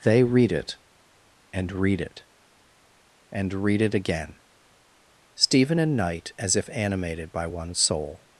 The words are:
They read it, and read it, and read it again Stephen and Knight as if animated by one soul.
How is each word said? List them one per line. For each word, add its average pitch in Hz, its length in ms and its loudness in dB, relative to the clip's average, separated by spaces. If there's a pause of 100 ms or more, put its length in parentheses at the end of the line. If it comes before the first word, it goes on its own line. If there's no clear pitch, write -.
They 117 200 6
read 120 280 4
it, - 260 -4 (760)
and 92 180 -4
read 95 300 0
it, - 220 -10 (1080)
and 95 220 -4
read 101 300 2
it 107 100 0
again 80 460 -4 (960)
Stephen 147 440 2
and 156 180 0
Knight 85 420 -4
as 98 180 -2
if 98 160 -2
animated 90 640 -4
by 85 160 -6
one 85 280 -8
soul. 76 520 -4 (140)